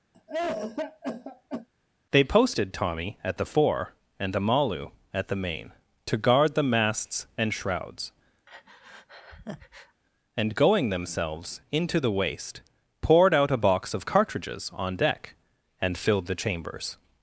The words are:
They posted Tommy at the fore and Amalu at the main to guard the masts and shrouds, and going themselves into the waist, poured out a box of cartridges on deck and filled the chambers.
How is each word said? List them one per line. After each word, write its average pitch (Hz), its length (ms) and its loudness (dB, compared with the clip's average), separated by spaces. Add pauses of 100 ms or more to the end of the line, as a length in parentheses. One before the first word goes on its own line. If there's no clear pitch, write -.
(2000)
They 139 120 6
posted 135 500 2
Tommy 87 500 -4
at 95 140 -4
the - 80 -2
fore 104 500 2 (260)
and 95 140 -2
Amalu 101 580 0 (220)
at 95 140 -2
the - 80 -2
main 82 380 -6 (320)
to - 120 -2
guard 135 380 4
the 151 80 2
masts 113 640 0 (100)
and 110 160 0
shrouds, - 600 -6 (2250)
and 107 200 -2
going 160 340 4
themselves 85 720 -4 (100)
into 160 300 0
the 123 100 0
waist, 95 520 -4 (400)
poured 170 320 8
out 143 160 4
a 127 80 2
box 98 340 2
of 98 140 -6
cartridges - 680 -6
on 92 240 -4
deck - 380 -2 (460)
and 92 180 -2
filled 98 280 2
the 92 80 -2
chambers. - 600 -6 (260)